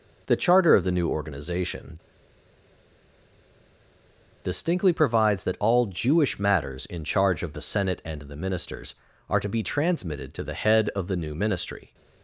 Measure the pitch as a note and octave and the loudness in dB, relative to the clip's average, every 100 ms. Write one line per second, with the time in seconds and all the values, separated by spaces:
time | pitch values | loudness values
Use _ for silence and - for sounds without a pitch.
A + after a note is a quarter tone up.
0 | _ _ - A#2 - F#3 F3 G#2+ F2 F2+ | _ _ 0 0 4 4 6 6 4 0
1 | E2+ D#2 D2+ C#2 D2+ F2 F2 - - D#2 | 0 -2 -4 -6 -2 -2 -2 -6 -10 -16
2 | _ _ _ _ _ _ _ _ _ _ | _ _ _ _ _ _ _ _ _ _
3 | _ _ _ _ _ _ _ _ _ _ | _ _ _ _ _ _ _ _ _ _
4 | _ _ _ _ - - - F3+ F#3+ E3 | _ _ _ _ -4 -2 0 2 2 2
5 | C#3 A2+ G#2+ G2+ - - G#2 B2 A2+ F2 | 2 4 2 2 -2 0 2 2 2 -2
6 | A#2+ E3 D3 - G2+ F#2 C#2+ C2 - F2 | 2 4 2 0 2 2 0 -8 -8 -8
7 | D#2 G2+ G2 F2 E2 D2 - G#2+ G2 - | -2 2 2 0 -4 -6 -2 0 0 -2
8 | - D2 C#2 D2 F#2+ F2+ - C2 - - | -6 -8 -8 -6 -4 -4 -4 -8 -10 -12
9 | _ _ - G2+ G2+ A2+ G2+ - E3 F3 | _ _ -2 -2 0 -4 -2 -2 0 0
10 | E2+ C#2+ C#2 - C#2+ D2+ G#2+ A2 G#2+ - | -2 -6 -6 -6 -6 -2 2 2 2 -4
11 | F2+ F2+ D#2 D2+ G#2+ F#2 - - - _ | -2 -2 -2 -2 -2 -2 -4 -8 -14 _
12 | _ _ | _ _